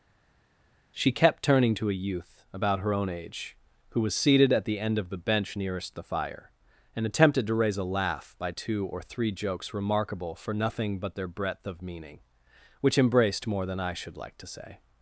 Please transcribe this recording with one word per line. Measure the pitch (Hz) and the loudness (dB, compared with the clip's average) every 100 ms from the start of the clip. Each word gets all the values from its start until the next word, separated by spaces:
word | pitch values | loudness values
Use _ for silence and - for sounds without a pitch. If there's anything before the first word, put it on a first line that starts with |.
| _ _ _ _ _ _ _ _ _ - | _ _ _ _ _ _ _ _ _ 0
She | 135 | 0
kept | - 160 - | 6 4 4
turning | - 135 120 | 4 6 6
to | 110 107 | 2 0
a | 98 | 0
youth | 95 92 - _ _ | -2 -4 -6 _ _
about | 98 101 98 | -2 0 0
her | 104 | 0
own | 101 98 | 0 0
age, | 85 85 - - - _ _ _ | -4 -8 -12 -14 -16 _ _ _
who | 120 | -2
was | 110 | 0
seated | - 147 139 135 | 2 4 6 6
at | 120 98 | 4 0
the | 104 | -2
end | 110 107 | 0 -2
of | 90 | -2
the | 95 | -4
bench | 101 107 98 | 0 0 0
nearest | 101 95 92 - | -4 -4 -4 -6
the | - | -12
fire, | - 85 73 - - _ _ _ _ - | -6 -4 -4 -8 -18 _ _ _ _ -4
and | 110 | -4
attempted | - 156 143 107 | 4 4 4 0
to | |
raise | 113 110 98 | 0 0 0
a | |
laugh | 92 95 92 78 - _ | -2 0 0 -4 -10 _
by | 90 | -8
two | 90 - 107 95 | -6 -4 -2 -2
or | 87 | -6
three | - - 113 | -8 -2 -2
jokes | 95 101 90 - | -2 -4 -4 -6
remarkable | 107 101 104 104 92 87 | -4 0 0 0 -6 -8
for | - - | -8 -6
nothing | 107 110 - 107 98 | -2 -2 -2 -4 -4
but | 98 | -6
their | 98 92 | -6 -8
breadth | 87 98 90 101 | -4 -6 -4 -10
of | 87 | -8
meaning, | 92 85 76 67 _ _ _ _ - _ | -10 -10 -14 -18 _ _ _ _ -20 _
which | 135 139 | 2 4
embraced | 127 123 107 - 117 | 6 6 4 0 -4
more | 101 92 | -2 -2
than | 92 | -4
I | 90 | -4
should | 87 - - | -6 -10 -12
like | - - | -14 -14
to | - | -16
say. | - - - _ _ | -14 -16 -18 _ _